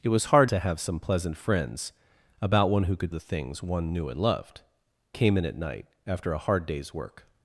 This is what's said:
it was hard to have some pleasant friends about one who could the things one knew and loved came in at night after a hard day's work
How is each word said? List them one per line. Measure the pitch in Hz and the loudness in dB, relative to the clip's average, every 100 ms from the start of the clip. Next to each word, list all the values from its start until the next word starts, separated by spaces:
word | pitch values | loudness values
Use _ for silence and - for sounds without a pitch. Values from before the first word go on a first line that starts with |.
it | 117 | 2
was | 110 | 2
hard | - 147 131 | 6 6 6
to | 98 | 2
have | 92 80 | 0 -2
some | - 82 | -4 -4
pleasant | - 92 87 78 | 0 0 0 -4
friends | - 95 64 58 - _ _ _ _ _ | 0 0 0 -8 -12 _ _ _ _ _
about | 101 104 95 | 2 4 4
one | 101 | 2
who | 90 92 | 2 0
could | 87 | -4
the | 82 | -6
things | - 85 65 71 | -4 -4 -4 -8
one | 90 90 82 | -4 -2 -2
knew | 87 73 | -2 -4
and | 64 | -2
loved | 110 98 - - _ _ _ _ _ | 0 -2 -6 -20 _ _ _ _ _
came | - 110 98 | 2 4 4
in | 82 | 0
at | - | -4
night | 80 53 - _ - | -8 -8 -14 _ -6
after | 90 90 | -4 -2
a | 78 | -2
hard | - 95 82 | 0 0 0
day's | 73 69 | -6 -6
work | 82 57 - _ _ | -10 -10 -14 _ _